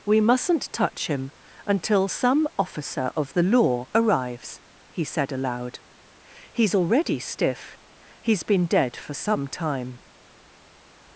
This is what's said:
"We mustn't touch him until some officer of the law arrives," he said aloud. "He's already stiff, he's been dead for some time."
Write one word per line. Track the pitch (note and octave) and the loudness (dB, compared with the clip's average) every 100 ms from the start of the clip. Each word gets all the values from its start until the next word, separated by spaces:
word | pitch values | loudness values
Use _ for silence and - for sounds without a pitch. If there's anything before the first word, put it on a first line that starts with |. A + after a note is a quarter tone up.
"We | - G#3+ | 4 4
mustn't | G#3+ B3+ - E4 - | 4 2 2 0 -2
touch | - E3+ - - | -2 -2 -2 -4
him | C#3 C3+ - - - | -4 -4 -12 -20 -12
until | - G3 - G3+ | -2 -2 2 2
some | F#3+ - B3 C#4+ D#4 - | 2 0 2 2 0 -2
officer | E3+ - - - B2+ | -4 -6 -8 -4 -2
of | - C#3 | -2 -2
the | F3+ | 0
law | F3 B3 E3+ B2 B2+ | 4 4 4 0 0
arrives," | A#3 A3+ D3 B2+ A#2+ - - - - - | 0 2 2 0 -8 -14 -18 -20 -20 -12
he | - | -6
said | D3+ - C#3 | -4 -2 -2
aloud. | C3 C3 B2 B2 - - - - - - - - | -2 -4 -4 -8 -12 -20 -20 -20 -20 -20 -20 -8
"He's | - G#3+ | 0 2
already | G3+ E3+ A#3+ - B2+ | 2 4 2 2 -4
stiff, | - - D#3 B2+ - - - - - - | -4 -2 -2 -2 -12 -20 -20 -20 -20 -6
he's | - G#3 | 0 0
been | - F#3+ F3 | 2 0 4
dead | F#3+ B2+ | 2 2
for | - - | -4 -10
some | C#3+ - G#3 C#3 | -6 -2 -2 -2
time." | - D#3+ C3+ B2+ B2 - - - - - - - - - - - | -4 -4 -2 -6 -12 -20 -20 -20 -20 -20 -20 -20 -20 -20 -20 -20